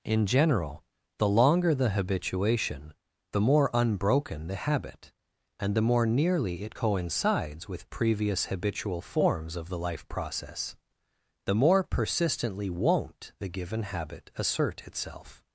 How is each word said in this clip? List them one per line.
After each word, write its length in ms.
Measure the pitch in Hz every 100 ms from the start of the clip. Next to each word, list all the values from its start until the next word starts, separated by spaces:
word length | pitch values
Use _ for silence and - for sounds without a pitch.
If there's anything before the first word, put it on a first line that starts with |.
In 220 | - 110
general, 580 | 101 123 160 110 76 73 _ _ _ _
the 100 | 104
longer 460 | 104 131 175 175
the 160 | 135 123
habituation, 1000 | 98 92 95 - 92 104 117 - 71 76 - _ _ _
the 100 | 101
more 300 | 110 151 139
unbroken 760 | 120 120 101 98 135 147 76 80
the 80 | 92
habit, 560 | - 139 76 - - _ _ _ _ _
and 160 | 101 104
the 60 |
more 240 | 110 120 113
nearly 580 | 120 170 180 101 87
it 120 | 104
coincides 960 | - 113 98 87 - 208 202 78 78 -
with 220 | 92 -
previous 560 | - 113 104 104 95
habitual 560 | - 95 104 - 104 87
forms 540 | - 160 175 85 82
of 160 | 82 82
the 80 | 87
life 280 | 87 80 -
process, 680 | - 80 - 82 - - - _ _ _ _ _ _ -
the 80 |
more 280 | 101 143 190
persistently 880 | 180 - 113 - 165 - 117 98 101
won't 600 | 87 120 175 76 - - _
the 80 | 98
given 360 | 92 90 110
habit 460 | 104 92 76 80 - -
assert 500 | 104 - 139 - -
itself. 580 | - - - - - _